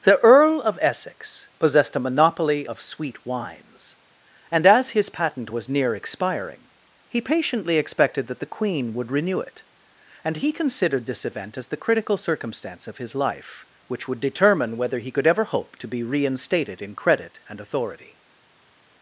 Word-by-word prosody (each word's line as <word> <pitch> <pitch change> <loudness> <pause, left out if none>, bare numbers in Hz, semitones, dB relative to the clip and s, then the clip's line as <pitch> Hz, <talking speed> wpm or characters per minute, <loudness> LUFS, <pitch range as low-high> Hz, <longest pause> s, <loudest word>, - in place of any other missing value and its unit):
The 200 - +7
earl 295 +5 +8
of 220 -2 -1
Essex 425 -2 +1
possessed 150 -2 +4
a - - -3
monopoly 150 +2 +2
of 115 -5 -7
sweet 145 -6 -1
wines; 125 -1 -6 0.6
and 165 +1 +2
as 240 +7 +8
his 210 -3 +2
patent 150 -9 -5
was 115 +2 -5
near 135 -2 0
expiring, 185 0 -4 0.4
he 240 - -3
patiently 235 - 0
expected 135 -3 +1
that 125 - -10
the - - -9
queen 155 - -3
would 125 +2 -7
renew 170 +6 -1
it; - - -10 0.6
and - - -3
he 295 +2 0
considered 185 - +3
this 125 -5 -1
event 105 +2 -8
as 130 0 -6
the - - -6
critical 225 -2 0
circumstance 150 -11 -3
of - - -13
his - - -5
life, - - -5 0.2
which - - -7
would 130 - -5
determine 140 - +2
whether 125 0 -3
he 130 +2 -10
could 145 +3 +2
ever 220 +7 +3
hope - - -6
to 125 - -9
be 120 +1 -6
reinstated 135 - 0
in 100 0 -12
credit - - 0
and - - -14
authority. - - -8
150 Hz, 165 wpm, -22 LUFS, 125-205 Hz, 0.6 s, earl